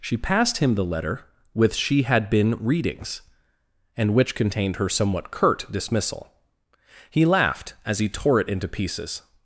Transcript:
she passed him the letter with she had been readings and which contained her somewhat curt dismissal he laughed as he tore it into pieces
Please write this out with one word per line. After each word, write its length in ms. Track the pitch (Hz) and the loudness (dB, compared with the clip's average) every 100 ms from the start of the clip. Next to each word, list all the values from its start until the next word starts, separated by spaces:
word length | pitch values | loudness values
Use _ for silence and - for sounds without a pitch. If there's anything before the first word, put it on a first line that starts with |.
she 160 | - 117 | -4 -4
passed 400 | - 196 233 - | 0 0 0 2
him 180 | 139 | 2
the 80 | 101 | 2
letter 420 | 90 82 78 - - _ _ | 0 -2 -4 -6 -10 _ _
with 220 | 110 113 | 2 2
she 280 | - - 143 | 2 0 0
had 260 | 127 120 104 | 2 0 2
been 260 | 107 107 | 2 2
readings 680 | 120 110 165 95 65 - - - _ _ _ _ _ _ | 0 -2 0 -2 -6 -12 -12 -16 _ _ _ _ _ _
and 180 | - 107 | -2 2
which 220 | 110 127 | 2 2
contained 420 | - 107 107 98 92 | 0 -2 0 -2 -2
her 120 | 95 | -2
somewhat 420 | - 104 98 - | 0 0 -2 -6
curt 400 | - 180 - - | 0 2 0 -4
dismissal 640 | 95 - 110 - - - _ _ _ _ _ _ - - | -8 -2 -2 -2 -8 -16 _ _ _ _ _ _ -20 -4
he 160 | 156 | 2
laughed 500 | 160 185 104 - - - | 4 4 2 -2 -12 -12
as 140 | - 101 | -6 -2
he 100 | 107 | -2
tore 300 | - 143 120 | 0 2 2
it 100 | - | 2
into 180 | 95 85 | -2 -4
pieces 540 | - 95 - 82 - _ _ | -4 -6 -6 -10 -12 _ _